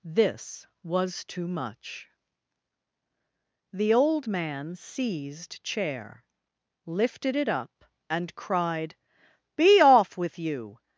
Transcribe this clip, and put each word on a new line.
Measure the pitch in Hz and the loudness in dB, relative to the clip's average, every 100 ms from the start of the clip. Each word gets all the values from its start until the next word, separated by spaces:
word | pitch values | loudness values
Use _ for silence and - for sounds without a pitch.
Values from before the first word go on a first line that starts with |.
This | 165 175 196 95 - - - _ | -2 2 2 0 -16 -20 -20 _
was | 170 180 185 - | -4 -2 -2 -6
too | - - 175 | -12 -8 -6
much. | 175 120 98 - - - _ _ _ _ _ _ _ _ _ _ _ _ _ _ _ _ | -6 -8 -10 -16 -16 -18 _ _ _ _ _ _ _ _ _ _ _ _ _ _ _ _
The | 185 214 | -2 2
old | 233 302 311 | 4 4 2
man | 247 190 160 143 151 | -2 -4 -2 -6 -8
seized | 180 - - 254 165 139 151 - - | -12 -12 -6 -4 -4 -8 -12 -16 -14
chair, | - 220 175 131 107 117 _ _ _ _ _ _ | -8 -4 -4 -6 -12 -18 _ _ _ _ _ _
lifted | - 170 240 - 269 | -8 -2 -2 -2 -4
it | 269 285 | -2 -2
up | 143 117 _ _ _ _ | -4 -6 _ _ _ _
and | 165 175 | -4 -4
cried: | - - 185 170 160 160 - _ _ _ _ _ - | -10 -4 -2 -2 -4 -8 -12 _ _ _ _ _ 2
"Be | 349 403 | 6 8
off | 285 254 190 - | 10 8 6 -4
with | 175 - | -6 -4
you! | 160 139 107 110 _ | -6 -4 -8 -16 _